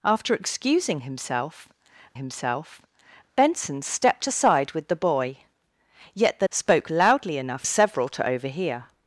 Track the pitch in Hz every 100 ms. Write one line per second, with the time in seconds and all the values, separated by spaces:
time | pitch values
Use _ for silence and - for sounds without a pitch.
0 | - 220 - 226 - - 254 330 349 156
1 | 127 131 - 127 139 - - _ _ -
2 | - 127 131 - 127 123 160 - _ _
3 | _ - _ - 294 349 - 139 - -
4 | 254 - - - 254 151 139 - - 170
5 | 180 139 127 135 _ _ _ _ _ _
6 | - - 220 - 190 - - 165 - 160
7 | 196 269 190 143 131 127 - - 208 -
8 | 127 - - 127 135 139 175 120 117 _